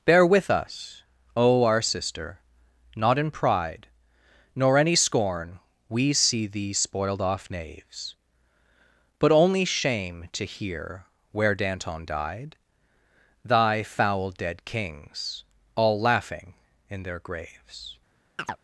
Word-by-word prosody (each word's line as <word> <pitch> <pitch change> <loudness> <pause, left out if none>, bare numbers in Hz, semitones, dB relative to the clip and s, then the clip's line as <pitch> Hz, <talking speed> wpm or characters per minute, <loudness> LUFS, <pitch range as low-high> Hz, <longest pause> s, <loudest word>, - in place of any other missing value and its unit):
Bear 175 +2 +8
with 195 +1 +4
us, - - -4 0.3
O 120 +1 +5
our 110 0 +3
sister, - - -4 0.6
not 125 - +3
in 150 +1 -1
pride, 145 - -2 0.7
Nor 130 +1 +4
any 165 +4 +4
scorn 90 - +1 0.3
we 130 +6 +1
see 115 -5 +4
thee 100 -1 -7
spoiled 100 +1 -1
off 95 0 -3
knaves, 80 -5 -11 1.0
But 150 +1 +5
only 185 +4 +5
shame 95 - -2
to - - -5
hear, 95 -1 -10 0.3
where 105 0 +2
Danton 90 -5 -5
died, 80 - -8 0.9
Thy 110 -1 +3
foul 100 -2 -1
dead 85 -2 -8
kings 85 -11 -8 0.3
all 110 -2 +2
laughing 120 -2 -1 0.3
in 100 -2 -11
their 90 -2 -9
graves. - - -13
105 Hz, 115 wpm, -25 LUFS, 95-125 Hz, 1.0 s, Bear